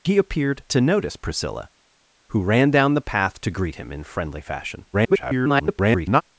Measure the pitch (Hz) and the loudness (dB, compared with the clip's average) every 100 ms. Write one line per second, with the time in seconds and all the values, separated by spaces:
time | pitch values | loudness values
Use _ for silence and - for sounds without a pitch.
0 | - 196 185 160 139 139 - 131 131 202 | 2 0 0 -2 -2 -4 0 2 4 2
1 | 73 - - - 69 53 55 _ _ _ | -2 -8 -8 -6 -6 -8 -14 _ _ _
2 | _ _ _ 110 92 113 139 143 139 147 | _ _ _ -2 2 4 4 4 4 2
3 | - 104 95 - 107 95 87 - 62 71 | 0 -2 -2 -4 -6 -4 -6 -6 -12 -12
4 | 73 - 80 73 - 67 - - - 101 | -8 -6 -6 -8 -10 -10 -10 -14 -4 0
5 | 113 196 - 131 131 143 143 - 101 120 | 2 2 0 -2 2 2 0 0 2 2
6 | - 131 - | 2 0 0